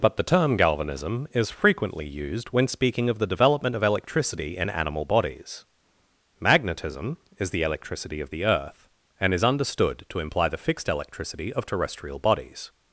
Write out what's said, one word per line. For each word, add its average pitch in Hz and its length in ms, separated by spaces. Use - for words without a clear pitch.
But - 160
the - 60
term 156 340
Galvanism 78 720
is 117 200
frequently 101 560
used 73 420
when 127 180
speaking 120 400
of 110 120
the 107 80
development 127 480
of 107 80
electricity 98 760
in 92 100
animal 76 380
bodies. - 600
Magnetism 95 800
is 95 140
the 85 100
electricity 78 580
of 71 120
the 80 160
earth, 76 420
and 95 140
is 90 100
understood 117 680
to 92 120
imply 82 260
the 76 100
fixed - 300
electricity 80 640
of 131 120
terrestrial 73 540
bodies. 76 520